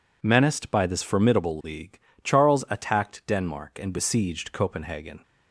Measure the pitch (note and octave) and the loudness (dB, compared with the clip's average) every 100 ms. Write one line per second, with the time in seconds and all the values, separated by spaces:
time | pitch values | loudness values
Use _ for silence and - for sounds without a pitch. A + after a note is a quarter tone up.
0 | _ _ A2 A#2+ C#3+ - - G#2+ F#2 F2+ | _ _ 4 6 4 0 -2 0 2 -2
1 | - G2 A2+ G#2+ F2 D#2 D#2 D#2 E2+ _ | -2 2 4 4 0 -8 -10 -12 -14 _
2 | _ _ - C#3 D3 C#3 A#2+ G#2 - G#2+ | _ _ 0 4 4 2 -2 -8 0 0
3 | G2+ - - G2+ F2+ D2 D2+ - G2 F2+ | 0 -10 -4 -2 -2 -6 -12 -10 -8 -6
4 | - A#2+ F#2 E2 - - G2+ - D#2 D#2 | -2 -2 -2 -6 -12 -4 -4 -4 -10 -12
5 | D#2 - _ _ _ | -12 -18 _ _ _